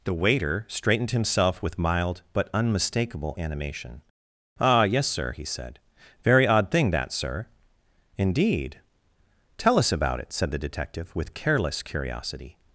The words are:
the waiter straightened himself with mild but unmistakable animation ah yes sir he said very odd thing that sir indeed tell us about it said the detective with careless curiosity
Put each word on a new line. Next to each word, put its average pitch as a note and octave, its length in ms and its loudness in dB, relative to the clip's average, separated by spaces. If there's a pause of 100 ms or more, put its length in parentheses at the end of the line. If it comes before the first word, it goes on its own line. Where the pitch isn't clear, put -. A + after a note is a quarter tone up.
the F#2+ 100 -2
waiter F#2+ 540 0
straightened A2+ 440 0
himself G#2+ 500 2
with - 160 -4
mild F2 460 0 (100)
but - 200 -2
unmistakable A2 840 -2
animation D2 640 -8 (600)
ah B2 220 6
yes A#2+ 240 2
sir B1 260 -4
he D2 120 -10
said B1 340 -10 (440)
very C3 240 6
odd G#2+ 240 4
thing D3+ 200 4
that C#2 200 0
sir C#2+ 360 -6 (720)
indeed F#2+ 600 0 (800)
tell A#3+ 200 4
us - 140 4
about C#2 280 0
it - 120 -12
said E2 180 -2
the D2 80 -2
detective D2 580 -6
with D#2+ 180 -4
careless A2+ 480 -2
curiosity B1+ 760 -8 (160)